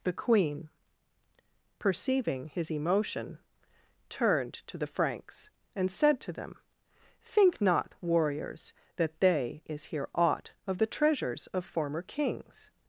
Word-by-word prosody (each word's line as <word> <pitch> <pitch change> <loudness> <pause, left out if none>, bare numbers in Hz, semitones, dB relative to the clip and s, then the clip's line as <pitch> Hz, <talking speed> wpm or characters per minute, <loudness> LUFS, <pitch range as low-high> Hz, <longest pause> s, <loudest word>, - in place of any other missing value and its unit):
The 180 - 0
queen, 165 -9 +2 1.1
perceiving 200 - 0
his 160 +2 -4
emotion, 175 +7 -1 0.7
turned - - +1
to - - -8
the - - -3
Franks, 425 - -3 0.3
and 185 -2 0
said 295 +7 +4
to - - -4
them, - - -10 0.6
'Think 380 - +4
not, 185 -4 +3
warriors, 160 -3 0 0.2
that 160 -2 -1
they 155 -6 +3
is 155 -1 -6
here 150 -3 -5
aught 170 0 +2
of 190 -2 -3
the 220 - +4
treasures 300 +5 0
of 185 -1 -3
former 155 0 -3
kings. 290 +10 -5
175 Hz, 125 wpm, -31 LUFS, 155-215 Hz, 1.1 s, said